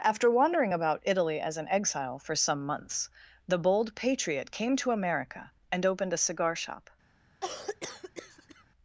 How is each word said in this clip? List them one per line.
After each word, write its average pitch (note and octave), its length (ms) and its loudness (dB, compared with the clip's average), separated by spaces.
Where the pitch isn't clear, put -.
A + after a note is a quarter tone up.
After A3 280 4
wandering B3 420 4
about E3 300 2
Italy F3 400 2
as D#3 160 -4
an D#3 100 -6
exile C#3+ 540 -2
for D#3 160 -6
some C#3+ 280 0
months, - 460 -6
the F3+ 100 2
bold G3+ 380 2
patriot G3+ 560 -2
came B3 240 0
to B3+ 160 0
America E3+ 580 -2
and F3+ 120 0
opened F#3+ 300 0
a E3+ 40 -2
cigar E3 360 0
shop. - 380 -10